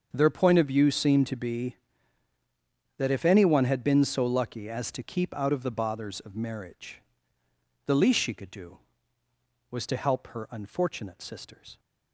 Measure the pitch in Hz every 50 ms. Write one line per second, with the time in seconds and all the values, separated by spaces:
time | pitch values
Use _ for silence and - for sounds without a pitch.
0 | _ _ - 123 147 156 - - - 180 180 175 156 131 131 139 147 147 135 -
1 | - 147 139 139 135 - 131 117 123 120 117 120 123 127 - _ _ _ _ _
2 | _ _ _ _ _ _ _ _ _ _ _ _ _ _ _ _ _ _ _ -
3 | 139 131 135 123 - 170 190 214 208 175 156 139 127 123 139 127 113 147 143 143
4 | 139 139 - - 123 123 123 127 120 - - 117 104 107 113 117 127 - - -
5 | 113 - - 180 180 175 - 151 139 139 143 131 123 131 113 113 113 110 110 110
6 | 110 104 95 - - 104 92 107 117 113 113 107 95 87 - _ - - - -
7 | _ _ _ _ _ _ _ _ _ _ _ _ _ _ _ _ _ - 143 139
8 | 175 247 247 - - - 101 - 101 92 - 104 90 85 - - _ _ _ _
9 | _ _ _ _ _ _ _ _ _ _ _ _ _ _ 123 123 - - 135 120
10 | - 143 131 - - - - 117 110 _ - 110 101 - - - 180 170 - -
11 | 107 95 90 _ - - - - - - - _ _ - - _ _ _ _ _
12 | _ _